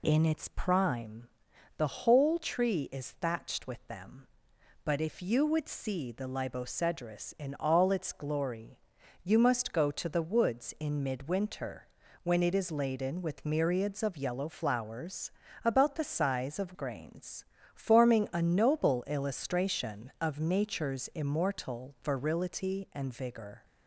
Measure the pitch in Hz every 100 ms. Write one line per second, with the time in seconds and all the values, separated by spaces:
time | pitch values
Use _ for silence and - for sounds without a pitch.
0 | - 156 160 151 - - - 185 190 120
1 | 110 110 120 _ _ - - - 151 -
2 | - 254 294 330 - - 240 185 139 135
3 | - - 170 170 - - - 120 - 101
4 | 95 135 131 _ _ _ - - - 143
5 | 160 - 180 240 302 320 - - - 190
6 | 127 117 131 131 131 127 123 - 170 170
7 | 117 107 - - 139 135 151 170 185 190
8 | - - 147 147 139 113 113 127 _ _
9 | - - 175 220 240 247 - 170 147 -
10 | 165 170 160 220 180 120 - - 151 147
11 | 135 131 139 185 208 - 110 - - _
12 | - - 175 175 175 190 175 151 139 131
13 | 135 170 175 - 151 156 165 180 202 196
14 | 214 156 131 123 151 - 156 120 110 113
15 | 170 - - - - - 233 226 294 294
16 | 294 - 143 127 131 170 180 185 135 98
17 | 78 - - - - _ - - - 226
18 | 233 226 208 175 170 180 233 302 160 123
19 | - 147 139 - - 180 190 - 117 104
20 | 123 - 160 143 160 190 208 - 143 135
21 | - - 143 151 190 - - 120 131 -
22 | - 135 147 170 180 - 190 190 190 139
23 | 135 120 127 117 104 117 _ _